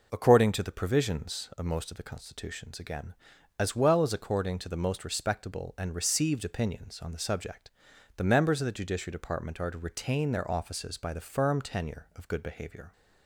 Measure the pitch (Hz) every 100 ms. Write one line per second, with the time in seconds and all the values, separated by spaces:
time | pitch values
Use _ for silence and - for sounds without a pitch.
0 | _ 107 - 120 110 101 92 - 90 135
1 | 123 78 76 - - - 85 82 - -
2 | - - - - 82 - 87 - 87 76
3 | 82 - - - _ - 101 117 139 170
4 | 147 107 - 101 95 90 87 85 90 92
5 | 92 - 101 104 98 92 90 - 92 85
6 | - - 156 139 104 - 110 82 - -
7 | 85 82 - 95 - - - _ - -
8 | - - 92 127 160 147 131 104 90 92
9 | - 85 - 82 85 87 87 82 85 -
10 | - 139 151 104 - 87 - - 85 87
11 | 85 82 - - 139 143 - - 80 -
12 | - - - 85 76 - - - - _
13 | _ _